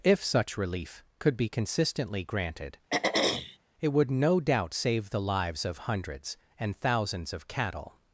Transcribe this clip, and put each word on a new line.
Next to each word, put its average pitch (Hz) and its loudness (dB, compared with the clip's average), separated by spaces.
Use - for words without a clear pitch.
If 190 6
such - 2
relief 90 -4
could 139 4
be 113 2
consistently 107 -2
granted, 85 -4
it 156 2
would 143 4
no 147 4
doubt 127 0
save 113 0
the 104 -2
lives 95 0
of 87 -4
hundreds 87 -6
and 101 -4
thousands 104 -2
of 92 -10
cattle. - -6